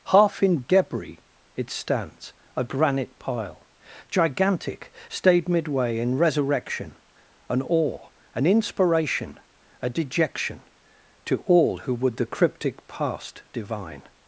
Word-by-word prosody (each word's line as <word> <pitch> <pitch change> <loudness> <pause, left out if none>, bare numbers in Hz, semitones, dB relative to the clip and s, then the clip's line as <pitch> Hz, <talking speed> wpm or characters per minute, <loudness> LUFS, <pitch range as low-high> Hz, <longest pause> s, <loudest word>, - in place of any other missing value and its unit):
Half 200 +1 +6
in 175 -10 +3
debris 190 0 +1 0.4
it - - -5
stands, - - -4 0.2
a 125 - 0
granite 135 0 0
pile 115 -7 -6 0.4
Gigantic, 190 - 0 0.2
stayed 180 - +4
midway 135 -9 0
in 125 +2 0
resurrection, 145 -3 0 0.5
An 125 +1 +1
awe, 165 +2 -1 0.2
an 135 +7 +1
inspiration, 180 - +2 0.4
a 125 - -1
dejection 155 +3 -1 0.6
To - - 0
all 175 -2 +4
who 130 - -3
would 125 -1 0
the - - -2
cryptic - - -1
past - - -6
divine. 100 - -8
150 Hz, 115 wpm, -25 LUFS, 125-175 Hz, 0.6 s, Half